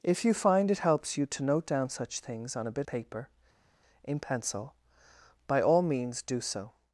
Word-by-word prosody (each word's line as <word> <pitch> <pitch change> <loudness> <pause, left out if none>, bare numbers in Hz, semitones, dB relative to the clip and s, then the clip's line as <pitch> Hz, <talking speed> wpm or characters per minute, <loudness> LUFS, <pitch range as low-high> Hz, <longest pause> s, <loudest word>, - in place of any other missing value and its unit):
If 175 +5 +1
you 230 - +6
find 200 -1 +4
it 200 - +2
helps 155 -4 +2
you 145 -1 0
to 140 - -5
note 145 +4 +1
down 135 -4 0
such 120 -3 -5
things 120 +1 -8
on 110 -2 -4
a 115 - -5
bit 140 +5 -4
paper, 120 -1 -8 0.7
in 145 +2 -4
pencil, 130 -6 -4 0.7
by 140 0 +4
all 170 +3 +7
means 125 -6 -2
do 125 -2 -4
so. - - -5
140 Hz, 190 wpm, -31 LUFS, 125-165 Hz, 0.7 s, all